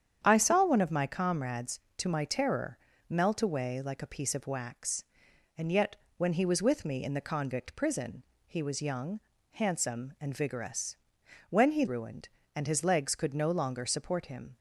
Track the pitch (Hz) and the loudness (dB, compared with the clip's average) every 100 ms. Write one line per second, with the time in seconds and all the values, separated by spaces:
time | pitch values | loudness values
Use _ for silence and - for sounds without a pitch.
0 | _ _ 208 214 - 349 381 240 175 156 | _ _ 6 6 8 6 6 4 4 0
1 | 135 - 180 170 127 120 123 - _ - | -2 -2 0 0 -2 -4 -6 -10 _ -6
2 | 185 160 151 - 277 143 - 123 _ _ | -2 -2 -2 0 2 0 -2 -10 _ _
3 | _ 170 185 220 214 147 127 127 139 135 | _ 2 2 2 0 0 -2 -4 -6 -6
4 | 139 - 135 139 139 135 120 - - - | -8 -6 -4 -4 -4 -6 -6 -8 -6 -6
5 | - _ _ _ _ - 160 190 - - | -8 _ _ _ _ -6 0 2 2 -4
6 | _ _ 175 165 180 180 208 294 156 131 | _ _ 0 2 2 4 2 2 -2 -4
7 | 135 143 - 156 139 123 - - 311 240 | -2 -4 -2 -4 -2 -4 -6 -4 -2 -2
8 | 120 123 - _ _ 175 143 135 147 127 | -6 -10 -18 _ _ -6 -4 -4 -4 -4
9 | 143 214 _ _ _ - 214 165 - 117 | -6 -8 _ _ _ -2 -2 0 -2 -4
10 | 131 - 143 131 143 127 110 - - - | -8 -8 -6 -2 -2 -2 -6 -6 -8 -12
11 | _ _ _ - _ 180 277 302 226 120 | _ _ _ -20 _ 4 4 4 0 -2
12 | 113 - - _ _ - 143 151 175 170 | -6 -12 -16 _ _ -6 -2 0 4 2
13 | 139 - 156 143 151 175 135 123 123 147 | 2 -2 -2 0 0 0 -2 -4 -4 -4
14 | - 180 - 127 131 127 | -2 -4 -4 -12 -12 -16